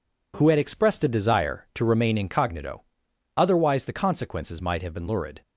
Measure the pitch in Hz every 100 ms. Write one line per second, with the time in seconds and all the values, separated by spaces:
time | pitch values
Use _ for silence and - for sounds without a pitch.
0 | _ _ _ - 151 151 143 - 220 -
1 | 147 113 101 107 73 64 _ - 113 113
2 | 113 110 92 - 123 82 67 - _ _
3 | _ _ _ - 175 175 156 139 - -
4 | 196 165 - 87 - 82 87 85 85 82
5 | 85 107 73 67 _